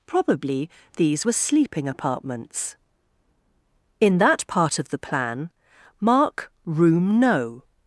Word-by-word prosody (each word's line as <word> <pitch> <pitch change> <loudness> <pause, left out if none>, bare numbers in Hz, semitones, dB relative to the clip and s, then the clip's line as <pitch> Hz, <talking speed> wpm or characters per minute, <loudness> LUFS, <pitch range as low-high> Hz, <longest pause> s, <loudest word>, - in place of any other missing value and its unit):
Probably 160 - -2 0.3
these 155 +3 0
were 240 - +1
sleeping 255 - +1
apartments. 130 -3 -6 1.2
In 200 -5 +5
that 320 +10 +4
part 165 -4 0
of 155 - -6
the 145 - -5
plan 135 +1 -5 0.5
mark 250 +8 +2
Room 170 +5 +3
No. 130 - +1
165 Hz, 105 wpm, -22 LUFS, 135-230 Hz, 1.2 s, In